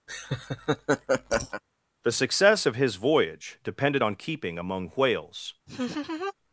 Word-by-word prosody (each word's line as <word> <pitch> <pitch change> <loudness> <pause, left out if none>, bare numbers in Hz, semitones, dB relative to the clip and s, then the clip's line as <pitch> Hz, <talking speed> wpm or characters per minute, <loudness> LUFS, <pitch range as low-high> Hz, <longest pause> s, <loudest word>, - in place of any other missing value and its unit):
The 120 - +2
success 195 - +5
of 125 - +2
his 130 -6 +1
voyage 140 +11 +1
depended 140 -1 0
on 105 -3 +2
keeping 115 - -6
among 90 +1 -6
whales. - - -1
125 Hz, 90 wpm, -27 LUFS, 95-145 Hz, -, success